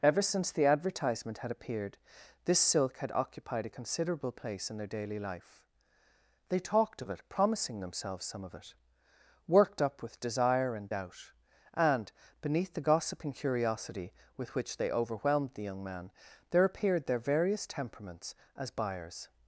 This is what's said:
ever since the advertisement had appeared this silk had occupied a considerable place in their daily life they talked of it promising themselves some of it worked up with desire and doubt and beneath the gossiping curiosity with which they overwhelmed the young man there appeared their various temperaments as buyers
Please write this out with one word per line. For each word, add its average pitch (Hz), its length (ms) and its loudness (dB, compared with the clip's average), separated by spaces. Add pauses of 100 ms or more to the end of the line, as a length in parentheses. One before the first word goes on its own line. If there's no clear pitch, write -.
ever 151 200 6
since 190 260 0
the 151 160 2
advertisement 143 720 2
had 117 120 -6
appeared 107 480 -6 (460)
this 175 140 4
silk - 380 4
had 123 140 -6
occupied 120 560 -4
a - 80 -10
considerable 151 580 -4
place 107 400 -8
in 110 60 -6
their 107 100 -6
daily 104 320 -4
life 95 480 -10 (800)
they 185 100 0
talked 214 420 0
of 120 80 -8
it 90 220 -6
promising 196 500 0
themselves 92 460 -8
some 95 180 -10
of 92 80 -12
it - 220 -16 (720)
worked 190 340 6
up 139 220 0
with - 180 -10
desire 123 540 2
and 101 160 -8
doubt 95 440 -6 (420)
and 143 380 2 (300)
beneath 160 320 0
the 151 80 -4
gossiping 151 520 2
curiosity 113 760 -2 (240)
with - 200 -8
which - 220 -4
they 104 120 0
overwhelmed 123 640 0
the 107 100 -6
young 98 200 -6
man 92 280 -8 (380)
there 175 140 6
appeared 190 420 0
their 123 140 0
various 165 480 0
temperaments 101 680 -8 (220)
as 131 160 -8
buyers 92 560 -6 (200)